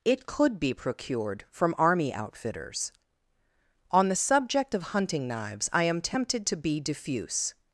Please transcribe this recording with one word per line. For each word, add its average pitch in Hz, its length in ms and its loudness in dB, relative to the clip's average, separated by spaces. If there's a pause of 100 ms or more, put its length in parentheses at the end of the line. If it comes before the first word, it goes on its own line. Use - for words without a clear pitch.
It 262 220 2
could 269 340 2
be 135 140 0
procured 110 760 -4
from 170 260 2
army 160 360 4
outfitters. 95 800 -8 (1000)
On 190 180 6
the 190 60 2
subject 269 580 2
of 185 100 -2
hunting 175 440 -2
knives 107 440 -6
I 170 120 2
am 170 180 0
tempted 247 460 -4
to 202 100 -2
be 156 240 -2
diffuse. 139 720 -4 (200)